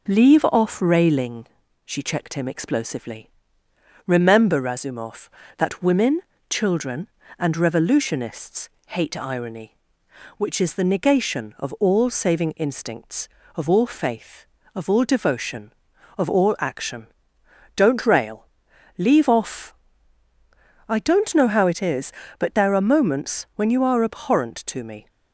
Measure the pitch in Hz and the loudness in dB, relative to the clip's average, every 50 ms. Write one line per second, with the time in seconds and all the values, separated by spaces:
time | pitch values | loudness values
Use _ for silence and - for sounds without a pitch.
0 | _ - 196 214 240 269 294 311 - - - 233 220 - - - 185 170 175 170 | _ 0 4 6 8 8 8 6 6 2 2 2 0 0 -2 -2 0 2 4 4
1 | 170 165 151 135 127 120 120 117 113 _ _ _ _ _ _ _ _ - - 143 | 4 4 2 0 -2 -6 -10 -14 -16 _ _ _ _ _ _ _ _ -10 -10 -8
2 | 135 - 160 147 _ - - 143 127 127 - - - - 135 117 113 - - 120 | -8 -6 -8 -8 _ -8 -10 -8 -8 -8 -10 -12 -8 -4 -4 -4 -4 -6 -10 -12
3 | _ 120 113 110 110 _ _ _ _ _ _ _ _ _ _ _ _ _ _ _ | _ -12 -14 -14 -16 _ _ _ _ _ _ _ _ _ _ _ _ _ _ _
4 | _ - 175 175 175 180 196 226 226 196 175 139 127 127 123 - - 139 123 117 | _ 2 2 4 6 6 6 6 6 4 2 0 -2 -4 -6 -6 -8 -8 -8 -8
5 | 113 113 - - - _ _ - - - - - 160 - - - 180 180 180 185 | -10 -10 -12 -18 -20 _ _ -20 -20 -20 -4 -4 -4 -4 -4 -2 0 0 2 2
6 | 220 262 294 349 _ _ _ _ _ _ - - 226 202 175 156 - 135 123 139 | 2 2 0 -2 _ _ _ _ _ _ -6 -4 -2 -2 -2 -2 -4 -6 -8 -8
7 | 202 _ _ _ _ - - _ 175 170 160 165 175 170 165 170 160 185 269 294 | -10 _ _ _ _ -20 -10 _ -4 -4 0 0 0 2 2 2 2 2 2 0
8 | - - 165 131 120 117 - - - - _ - - - _ _ _ _ - 180 | 0 -2 -6 -6 -6 -8 -10 -16 -20 -16 _ -16 -16 -16 _ _ _ _ -6 -6
9 | 165 - - 127 117 135 131 123 120 117 113 113 110 - _ _ _ _ _ _ | -4 -4 -6 -10 -8 -8 -8 -8 -8 -10 -12 -14 -16 -18 _ _ _ _ _ _
10 | _ _ _ - - - - _ 202 190 - - 190 165 - - 185 185 190 185 | _ _ _ -20 -20 -20 -6 _ -6 -4 0 -2 -2 -2 0 0 0 0 0 2
11 | - 277 285 262 - - - 135 110 107 104 - - 131 127 - 208 185 190 214 | 2 2 2 2 0 -4 -6 -8 -8 -10 -12 -10 -10 -10 -2 0 2 2 4 2
12 | 240 247 - - - 190 170 160 175 160 - - 160 143 131 - - - 113 - | 0 0 -4 -2 0 0 0 0 -2 -4 -2 -4 -6 -6 -6 -6 -10 -10 -10 -10
13 | - _ - - - _ _ _ _ - _ - 143 151 180 214 240 233 - - | -14 _ -14 -14 -14 _ _ _ _ -12 _ -6 0 2 2 2 2 0 -4 -4
14 | - 131 117 110 - - - - - _ _ _ _ _ _ 196 156 - 196 226 | -4 -4 -4 -6 -14 -20 -20 -20 -20 _ _ _ _ _ _ -10 -4 0 0 0
15 | 254 - 277 233 - 170 131 113 - - - 113 104 - _ _ _ _ _ _ | 2 0 -2 0 0 0 -2 0 -6 -10 -10 -12 -14 -16 _ _ _ _ _ _
16 | - - - - 190 - - 185 185 208 - - 147 131 - - - - 131 117 | -20 -16 -6 -4 -4 0 2 2 2 2 0 -2 -4 -6 -6 -8 -10 -10 -10 -12
17 | 107 _ _ _ _ _ _ _ _ _ _ - - _ _ - 196 226 262 226 | -16 _ _ _ _ _ _ _ _ _ _ -20 -20 _ _ 4 4 4 4 2
18 | - 233 190 139 110 107 110 - _ _ _ _ _ _ _ _ _ _ _ - | 2 4 4 4 2 -2 -12 -16 _ _ _ _ _ _ _ _ _ _ _ -2
19 | 175 226 285 311 294 - 233 226 190 - - - - - _ _ _ _ _ _ | 2 4 4 6 6 4 2 2 2 -4 -14 -16 -18 -20 _ _ _ _ _ _
20 | _ _ _ _ _ _ _ _ _ _ _ _ _ _ _ _ _ - 226 220 | _ _ _ _ _ _ _ _ _ _ _ _ _ _ _ _ _ -4 -4 -2
21 | - - 339 415 440 - - 311 269 226 202 220 190 180 170 - 196 175 143 127 | 2 2 2 2 2 2 2 4 4 4 4 2 2 2 0 0 -2 -2 -2 -4
22 | 139 - - - - - - _ - - _ 220 196 196 196 196 196 214 277 320 | -6 -8 -16 -20 -20 -20 -6 _ -4 0 _ 2 2 2 2 2 2 2 2 2
23 | 269 175 135 139 151 - - - - _ _ - 214 220 240 254 262 254 254 233 | 2 2 0 -2 -4 -8 -10 -12 -12 _ _ -2 0 0 2 0 0 0 2 0
24 | 226 220 - - - - 247 165 123 117 90 - - - - 135 117 110 107 107 | 0 -2 -4 -10 -2 0 0 0 0 -2 -8 -12 -12 -10 -10 -10 -10 -10 -14 -16
25 | _ _ _ _ _ _ | _ _ _ _ _ _